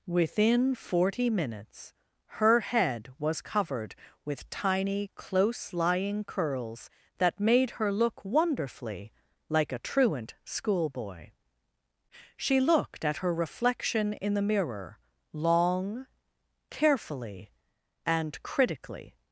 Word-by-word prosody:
Within 215 +9 +3
forty 195 +2 +1
minutes 120 - -5 0.4
her 225 +2 +6
head 130 - 0
was 155 +1 -1
covered 140 - -2 0.3
with 145 -1 -6
tiny, 195 +1 -1
close 195 +2 -1
lying 180 +4 0
curls 130 - -4 0.3
that 180 +2 +2
made 240 +4 +4
her 210 -3 -1
look 230 0 0
wonderfully 140 - -1 0.4
like 155 -3 +1
a 125 - -4
truant 155 - +1
schoolboy. 130 - -3 1.1
She 265 -1 +3
looked 315 - +2
at 150 0 0
her 180 -2 0
reflection 210 +4 0
in 205 0 -2
the 205 - +1
mirror 165 - -2 0.3
long, 180 +9 +1 0.6
carefully, 125 - 0 0.6
and 160 -1 0
critically. 265 -2 -2
185 Hz, 105 wpm, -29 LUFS, 150-220 Hz, 1.1 s, her